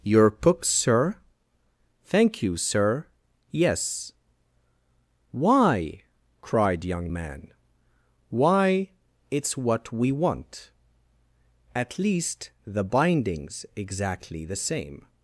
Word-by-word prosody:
"Your 110 +1 +7
book, 170 - +2
sir?" 130 - +3 0.9
"Thank 225 +3 +3
you, 95 -6 -2
sir 105 - +1 0.5
yes." - - 0 1.2
"Why!" - - +3 0.4
cried 95 -6 +1
young 85 -1 -5
man 80 -5 -10 0.8
"why, 190 - +3 0.4
it's 145 0 -1
'What 120 -2 -2
We 120 +3 +1
Want'! 165 +6 -3 1.0
At 125 +6 -4
least 185 -4 -2
the 105 -1 -3
binding's 120 - 0
exactly 95 -5 -7
the 100 +4 -8
same." 70 -7 -5
110 Hz, 90 wpm, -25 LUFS, 95-155 Hz, 1.2 s, Your